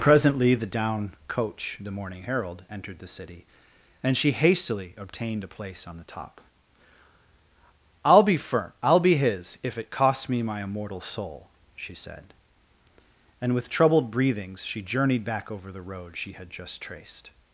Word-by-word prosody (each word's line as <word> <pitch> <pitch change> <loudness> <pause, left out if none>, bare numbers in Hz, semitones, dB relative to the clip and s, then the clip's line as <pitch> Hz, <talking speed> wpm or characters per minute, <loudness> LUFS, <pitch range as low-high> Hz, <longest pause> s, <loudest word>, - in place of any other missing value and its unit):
Presently 140 -4 +6
the 115 -2 -5
down 110 -1 -3 0.2
coach, - - -4
"The 100 0 -10
Morning 95 -2 -9
Herald," 90 -7 -4
entered 100 -3 -11
the - - -16
city, 85 0 -10 0.6
and 130 0 +2
she 145 - +4
hastily 125 - +2
obtained 105 +2 -7
a - - -10
place 90 +2 -9
on 85 -1 -14
the - - -17
top. - - -14 1.6
'"I'll 210 - +10
be 205 -3 +4
firm 125 -7 -3
I'll 165 +4 +7
be 180 0 +6
his 100 - 0
if 125 -2 -6
it 115 - -8
costs 135 0 +3
me 125 -2 -1
my 105 -2 -4
immortal 100 -1 -7
soul!" - - -9 0.2
she - - -10
said. - - -13 1.1
And 125 0 +1
with 125 0 -2
troubled 160 -6 +5
breathings 105 -6 -1
she 110 - -5
journeyed 125 +2 +1
back 110 -2 -5
over 95 -2 -11
the 95 -1 -13
road 90 -3 -13
she - - -6
had - - -16
just - - -10
traced. - - -11
110 Hz, 165 wpm, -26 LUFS, 95-130 Hz, 1.6 s, I'll